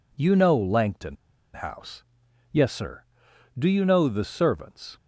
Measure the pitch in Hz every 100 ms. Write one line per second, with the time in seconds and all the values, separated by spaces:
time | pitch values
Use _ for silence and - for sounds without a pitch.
0 | _ - 160 196 185 139 95 110 107 90
1 | 78 71 _ _ _ - 85 - - -
2 | _ _ _ _ _ 147 131 - 85 -
3 | _ _ _ _ _ - 165 196 190 185
4 | 147 104 101 - 165 87 - - - -